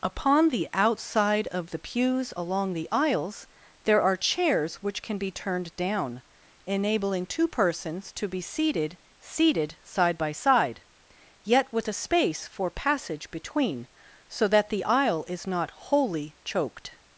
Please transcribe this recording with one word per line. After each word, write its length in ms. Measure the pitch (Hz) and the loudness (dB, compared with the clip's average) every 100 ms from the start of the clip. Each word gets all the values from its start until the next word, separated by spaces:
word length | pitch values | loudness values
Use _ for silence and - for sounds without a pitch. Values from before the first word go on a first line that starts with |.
Upon 460 | 185 - 277 294 320 | -6 -2 2 4 4
the 180 | 240 160 | 2 -2
outside 720 | 190 214 220 - 226 208 208 208 | 2 2 0 -2 0 2 0 -2
of 200 | 180 170 | -6 -4
the 80 | 160 | -8
pews 560 | - 240 254 254 254 | -6 0 0 0 -4
along 400 | - 175 190 190 | -6 -2 -2 -2
the 140 | 170 160 | -4 -2
aisles 560 | 233 302 180 170 - - - - _ | 0 2 0 -2 -8 -18 -20 -20 _
there 180 | - 214 | 2 4
are 140 | 185 | 4
chairs 640 | 190 - - 349 190 160 - | 2 -2 0 2 2 0 -4
which 260 | 202 196 | -8 -8
can 160 | - 202 | -6 -4
be 140 | 190 | -4
turned 420 | - 202 180 170 | -6 -4 -4 -4
down, 480 | - 180 208 135 120 _ _ - _ - | -4 -2 -2 -4 -6 _ _ -20 _ -4
enabling 600 | 196 202 220 196 185 180 | -2 0 0 0 -2 -2
two 220 | - 330 | 0 0
persons 640 | - 185 165 165 175 - | 4 2 2 -6 -6 -8
to 160 | - 202 | -8 -6
be 120 | 185 | -6
seated 560 | - - 311 202 156 180 _ _ | -6 -2 0 0 -2 -6 _ _
seated 560 | - - 320 196 151 - | -10 2 2 4 -2 -6
side 340 | - - 175 170 | -6 2 2 2
by 140 | 156 | -4
side, 520 | 151 277 254 143 113 _ _ _ - - _ | 0 4 4 4 -4 _ _ _ -20 -20 _
yet 240 | 202 247 254 | 2 2 4
with 160 | 226 220 | -2 -2
a 100 | 202 | -6
space 480 | - 349 226 156 - | 0 2 2 -2 -10
for 240 | - 180 | -4 -4
passage 580 | - 277 285 - 156 - | -2 -2 -2 -4 -8 -8
between, 560 | 160 - 302 247 127 - _ - - _ | -12 -4 0 0 -2 -8 _ -20 -20 _
so 180 | - 202 | 0 4
that 220 | 208 208 | 4 4
the 160 | 202 | -2
aisle 400 | - 254 269 165 - | 2 2 2 0 -2
is 220 | 175 - | -6 -4
not 220 | 180 160 | -2 -4
wholly 680 | - - 285 254 160 151 _ | -8 0 2 2 -2 -6 _
choked. 480 | - 190 139 - - - _ | -4 -2 -2 -4 -20 -20 _